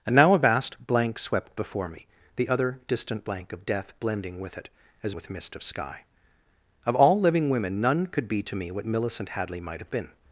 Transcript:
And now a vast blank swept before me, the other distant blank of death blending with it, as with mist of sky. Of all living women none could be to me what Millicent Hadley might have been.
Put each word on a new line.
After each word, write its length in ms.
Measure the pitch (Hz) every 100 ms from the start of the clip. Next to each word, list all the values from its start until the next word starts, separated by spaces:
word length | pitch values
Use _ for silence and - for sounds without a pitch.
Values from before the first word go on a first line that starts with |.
And 100 | -
now 180 | 131 160
a 60 | 190
vast 460 | 135 117 - - -
blank 320 | 120 117 110
swept 360 | - 101 -
before 320 | - 104 104 90
me, 200 | 82 - _ _
the 140 | - 127
other 300 | 127 127 131 -
distant 360 | 120 - 110
blank 300 | - 95 90
of 120 | 92
death 280 | 95 101 - -
blending 400 | 113 104 92 92
with 180 | 95 -
it, 120 | - _ _ _
as 120 | 107
with 160 | 92 -
mist 240 | 92 -
of 80 | -
sky. 400 | - - 69 - _ _ _ _ _ _ _ _
Of 100 | -
all 240 | 123 143 202
living 300 | 185 165 147
women 320 | 127 95 98
none 260 | 120 156 180
could 220 | - 107
be 140 | 107
to 120 | 98
me 160 | 101 87
what 140 | 95
Millicent 460 | 110 110 117 - 98
Hadley 300 | 104 92 90
might 200 | 85 82
have 100 | 87
been. 180 | 127 90 _ _